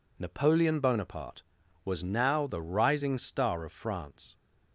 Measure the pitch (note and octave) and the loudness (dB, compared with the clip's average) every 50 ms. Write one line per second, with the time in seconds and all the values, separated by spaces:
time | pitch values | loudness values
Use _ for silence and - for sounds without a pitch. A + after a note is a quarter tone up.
0 | _ _ _ - F2 F2+ _ - C#3 D3+ D#3+ E3 E3+ D#3+ D#3 D3+ C3 B2+ B2 G#2+ | _ _ _ -8 -8 -8 _ 2 2 4 4 4 4 2 2 2 2 2 2 2
1 | F2+ - - E2 C#2+ B1 - - _ _ _ _ _ _ _ _ _ F#2+ F#2 E2 | -2 -4 -6 -8 -8 -8 -12 -16 _ _ _ _ _ _ _ _ _ -4 -2 -2
2 | F2+ F2+ G2+ A#2 B2+ C3+ D3 D#3 D3 C3+ G#2 E2+ E2 E2 F2+ G#2 A2+ C3+ D3+ D3 | -2 -2 0 2 2 2 2 0 -2 -2 -4 -6 -4 -2 2 2 4 4 2 0
3 | C#3+ C#3 C3+ B2+ - - - - B2+ A2+ F2 E2+ E2 D#2 - - - A2+ G2+ F2+ | 0 -2 -2 -2 -4 -6 -2 0 0 0 0 -2 -4 -8 -10 -6 -4 -4 -2 -2
4 | D2+ D2 - - - - - _ _ _ _ _ _ _ | -6 -8 -12 -16 -16 -16 -18 _ _ _ _ _ _ _